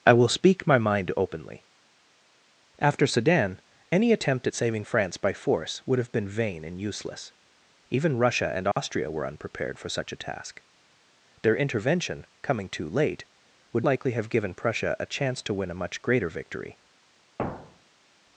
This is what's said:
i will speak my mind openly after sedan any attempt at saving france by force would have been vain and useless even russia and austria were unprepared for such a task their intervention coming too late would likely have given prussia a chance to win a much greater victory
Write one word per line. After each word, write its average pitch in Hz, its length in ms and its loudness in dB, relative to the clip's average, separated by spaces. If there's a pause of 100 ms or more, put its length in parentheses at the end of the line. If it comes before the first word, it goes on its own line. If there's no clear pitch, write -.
i 120 100 10
will 120 160 8
speak - 360 4
my 139 140 6
mind 104 360 2
openly 80 480 -4 (1160)
after 147 260 4
sedan 127 560 2 (300)
any 226 200 4
attempt 135 360 0
at 110 80 0
saving 113 320 -2
france 98 320 0
by 98 160 0
force - 520 -2
would 131 120 2
have 120 140 -4
been 104 160 -2
vain 101 360 -4
and 87 160 -10
useless - 540 -8 (560)
even 139 280 2
russia 113 380 2
and 92 100 -4
austria 98 460 -2
were 73 160 -4
unprepared 69 500 -8
for - 120 -10
such - 240 -6
a - 80 -14
task - 400 -12 (800)
their 110 160 4
intervention 127 680 -2 (160)
coming 104 280 -2
too 85 180 -8
late 104 380 -2 (480)
would 120 120 0
likely 135 260 2
have 113 180 -4
given 104 240 0
prussia 98 460 -2
a - 60 -4
chance 131 380 -4
to 110 100 -4
win 95 180 -4
a 90 100 -8
much - 200 -8
greater 120 280 2
victory - 520 -10 (1600)